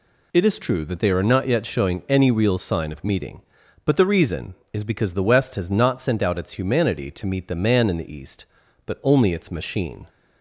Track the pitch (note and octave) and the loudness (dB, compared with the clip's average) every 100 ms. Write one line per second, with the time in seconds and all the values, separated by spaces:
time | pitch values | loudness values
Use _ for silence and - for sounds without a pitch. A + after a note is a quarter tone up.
0 | _ _ _ E3+ G#3 - - F#2 D#2 F2 | _ _ _ 2 2 0 -2 -2 -2 0
1 | G#2 F#2 G2+ C3 C3 A#2 - - G2 F2+ | 2 2 4 2 2 -2 -2 -2 0 -2
2 | - C#3 C3+ A2 G#2+ F#2 - F#2+ D#2 D2+ | 0 4 4 4 2 0 -2 -4 -4 -6
3 | G#2 G2 C2+ - _ _ _ _ - D3 | -4 -4 -4 -12 _ _ _ _ -2 2
4 | F#3 G3+ C3+ D2+ A#1 - _ G#2 G#2 A2 | 4 4 2 0 -8 -16 _ -8 -6 -2
5 | G2+ F#2 F#2+ B2+ C3 - F2 G2 B2+ B2+ | -2 0 4 2 2 -8 -2 2 2 0
6 | - A2 F#2+ E2+ E2+ - F#2 C#3 D#3 D2+ | -2 0 0 -2 -6 -6 -2 0 0 -2
7 | C#2 - G2 F#2 - E2+ G#2 B2 A2 E2 | -8 -8 -4 -4 -4 -2 2 2 2 0
8 | - D2 C2+ - - _ _ _ - F#2+ | -6 -12 -14 -16 -20 _ _ _ -10 -4
9 | C#3 C#3 G#2 E2 - E2+ - G#2+ E2 A#1 | 2 4 4 0 -6 -8 -6 -4 -6 -8
10 | - _ _ _ | -18 _ _ _